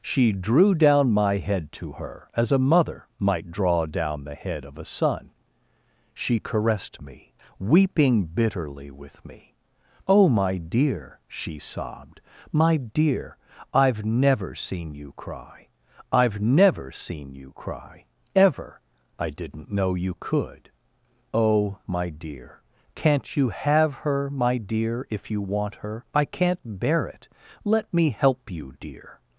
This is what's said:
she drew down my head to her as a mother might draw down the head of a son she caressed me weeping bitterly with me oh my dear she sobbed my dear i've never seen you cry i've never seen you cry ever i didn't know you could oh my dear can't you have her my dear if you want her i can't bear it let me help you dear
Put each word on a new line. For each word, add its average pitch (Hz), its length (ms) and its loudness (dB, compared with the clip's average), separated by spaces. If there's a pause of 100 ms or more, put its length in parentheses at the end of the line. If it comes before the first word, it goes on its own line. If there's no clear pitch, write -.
she 120 300 2
drew 117 420 4
down 147 380 4
my 101 260 2
head 90 360 -4
to 78 200 -10
her - 400 -12
as 117 180 0
a 139 60 4
mother 135 500 2 (120)
might 87 320 0
draw 87 340 2
down 78 380 -4
the 71 120 -10
head 80 300 -6
of 69 140 -14
a 78 80 -10
son - 460 -4 (840)
she 117 260 -2
caressed 107 640 -2
me 69 320 -16 (260)
weeping 131 640 4
bitterly 78 680 -4
with 71 340 -16
me - 300 -20 (520)
oh 196 220 8
my 95 280 2
dear 90 720 -2
she 76 320 -10
sobbed - 640 -10 (280)
my 160 280 4
dear 120 580 0 (380)
i've 127 320 2
never 113 500 2
seen 82 380 -6
you 71 240 -12
cry - 500 -12 (460)
i've 120 260 2
never 117 540 4
seen 71 420 -10
you 67 160 -14
cry 67 540 -10 (280)
ever - 480 2 (380)
i 85 100 -2
didn't 76 400 -10
know 95 260 0
you 90 220 -2
could - 540 -4 (640)
oh 107 520 2
my 90 240 -2
dear 76 520 -12 (340)
can't 147 400 0
you 135 140 2
have 147 460 0
her 139 340 -2
my 127 280 0
dear 113 520 -2
if - 200 -6
you 104 120 -2
want 101 340 -2
her 110 380 -10
i 147 100 2
can't 180 400 -2
bear 117 420 -2
it - 220 -14 (380)
let 214 280 0
me 165 180 4
help - 380 0
you 69 300 -8
dear - 400 -14 (180)